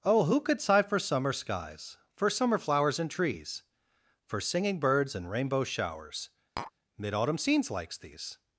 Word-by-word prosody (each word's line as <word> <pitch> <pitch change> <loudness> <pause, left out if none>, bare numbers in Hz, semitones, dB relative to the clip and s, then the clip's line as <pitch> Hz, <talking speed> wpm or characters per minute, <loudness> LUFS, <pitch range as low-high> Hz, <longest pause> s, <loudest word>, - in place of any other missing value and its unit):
Oh, 210 +2 +6
who 235 - +3
could 300 0 0
sigh 200 0 +7
for 205 0 0
summer 140 -5 0
skies, 80 -11 -7 0.2
For 210 - +3
summer 215 +1 +2
flowers 145 -4 +2
and 165 -1 -2
trees, 135 - -3 0.6
For - - -5
singing 190 +1 0
birds 135 -2 +2
and 90 -2 -8
rainbow 135 +5 0
showers, - - -5 0.7
'Mid 105 0 -5
autumn 135 +10 +1
scenes 285 - +2
likes - - -6
these? - - -12
150 Hz, 160 wpm, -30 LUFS, 125-205 Hz, 0.7 s, sigh